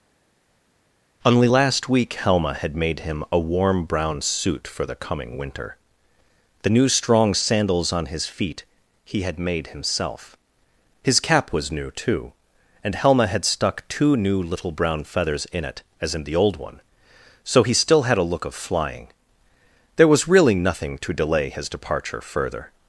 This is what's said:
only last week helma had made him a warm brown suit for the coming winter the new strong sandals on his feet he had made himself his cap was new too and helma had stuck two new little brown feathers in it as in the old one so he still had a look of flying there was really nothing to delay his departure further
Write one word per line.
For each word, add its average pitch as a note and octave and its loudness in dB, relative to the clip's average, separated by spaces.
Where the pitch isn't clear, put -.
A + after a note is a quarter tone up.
only A#2+ 6
last C3 2
week B2 0
helma E2+ 2
had D#2+ -6
made E2 -2
him D2+ -6
a F2 2
warm F2+ 0
brown D#2 -4
suit - -4
for - -8
the - -10
coming B1+ -8
winter C2 -10
the G2+ 2
new B2+ 6
strong A2 4
sandals F#2+ 0
on E2+ -2
his D2+ -6
feet - -8
he - -6
had F2+ -6
made E2+ -4
himself - -8
his B2+ 2
cap - 0
was D2+ -4
new C#2 -6
too C2+ -4
and G2 -4
helma C3 4
had F#2+ -4
stuck - -2
two D3 2
new G2 0
little F2 -4
brown D#2+ -2
feathers D#2 -2
in E2 -4
it - -12
as D#2 -6
in D2+ -6
the D2+ -4
old G2 2
one C#2 -14
so B2 4
he A#2+ 0
still D#3 4
had A#2+ 2
a F2 0
look E2 -4
of D2+ -8
flying C#2 -4
there D#3+ 8
was D3+ 4
really E3 6
nothing E2 -2
to - -6
delay D#2 0
his - -10
departure - -6
further B1+ -6